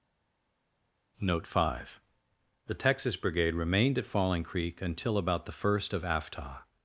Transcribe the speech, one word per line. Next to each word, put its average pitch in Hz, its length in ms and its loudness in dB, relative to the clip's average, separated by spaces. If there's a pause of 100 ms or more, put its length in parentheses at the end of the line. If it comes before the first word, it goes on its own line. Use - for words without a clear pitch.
(1200)
Note 90 260 0
five, 71 560 0 (640)
The 107 80 -6
Texas 131 420 0
Brigade 82 380 2
remained 95 440 4
at 123 80 -2
Falling 92 380 2
Creek 85 380 -4
until 95 340 -2
about 87 300 0
the 87 80 -10
first 104 400 0
of 85 80 -2
Aftah. 76 640 -6 (200)